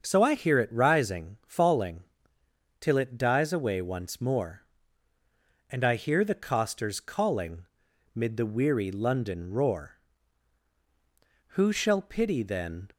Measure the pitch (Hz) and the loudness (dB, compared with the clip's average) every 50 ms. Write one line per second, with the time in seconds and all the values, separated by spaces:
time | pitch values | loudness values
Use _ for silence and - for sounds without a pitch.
0 | - - - 190 220 285 302 - - 170 147 127 110 - 113 117 127 143 160 156 | -6 2 4 4 4 4 2 0 2 2 4 4 2 0 2 2 4 4 4 4
1 | 123 98 92 87 80 85 104 - _ _ - - 170 175 165 123 98 87 82 85 | 2 0 -4 -8 -8 -12 -16 -18 _ _ 0 2 4 4 4 2 0 -4 -8 -12
2 | - _ _ _ _ _ _ _ _ _ _ _ _ _ _ _ - 160 143 135 | -18 _ _ _ _ _ _ _ _ _ _ _ _ _ _ _ 0 0 2 2
3 | 131 131 123 117 131 120 123 139 156 151 180 165 135 110 98 92 90 90 92 90 | 0 -2 -4 0 2 2 2 2 2 0 -2 -2 -2 -2 -2 -2 -2 -4 -6 -6
4 | 90 - - - 120 127 135 123 92 82 92 95 _ _ _ _ _ _ _ _ | -8 -10 -8 -4 -2 0 0 0 -2 -4 -10 -18 _ _ _ _ _ _ _ _
5 | _ _ _ _ _ _ _ _ _ _ _ _ _ _ - 123 127 123 120 110 | _ _ _ _ _ _ _ _ _ _ _ _ _ _ -4 0 2 2 2 2
6 | - - 147 180 208 208 202 - - - 131 113 113 - - - 117 104 98 - | 0 2 2 2 2 2 -2 -6 -2 0 0 0 0 0 -2 -4 -4 -4 -4 -6
7 | _ - - - 208 214 151 101 87 82 85 87 90 _ _ _ _ _ _ _ | _ -6 -2 0 0 0 0 -2 -4 -6 -8 -14 -16 _ _ _ _ _ _ _
8 | _ _ _ 113 117 117 110 110 117 107 107 117 135 151 143 113 98 95 92 101 | _ _ _ -2 -2 -2 0 -2 -2 -2 0 0 0 2 2 0 0 -2 -4 -2
9 | 110 120 131 135 117 101 90 87 85 90 98 123 143 131 98 80 71 - - _ | 0 0 0 0 -2 -4 -4 -6 -6 -6 -2 0 0 0 0 -2 -6 -14 -20 _
10 | _ _ _ _ _ _ _ _ _ _ _ _ _ _ _ _ _ _ _ _ | _ _ _ _ _ _ _ _ _ _ _ _ _ _ _ _ _ _ _ _
11 | _ _ _ _ _ _ _ _ _ _ - - 196 214 202 - - 214 208 196 | _ _ _ _ _ _ _ _ _ _ 0 2 2 2 2 0 2 2 2 2
12 | - _ - 220 233 208 180 127 107 95 101 90 87 85 82 87 95 101 _ | 0 _ -2 -2 -2 0 0 -2 -2 -2 -4 -4 -4 -6 -8 -10 -12 -14 _